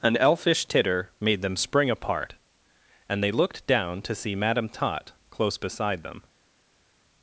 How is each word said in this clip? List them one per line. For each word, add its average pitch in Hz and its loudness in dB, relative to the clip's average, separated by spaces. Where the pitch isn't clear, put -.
An 117 2
elfish 165 4
titter 95 0
made 107 2
them 95 -2
spring 143 2
apart, - -4
and 101 0
they 101 2
looked 156 0
down 98 0
to 110 -4
see 104 -6
Madam 110 0
Tot - -6
close - -2
beside 98 -4
them. - -12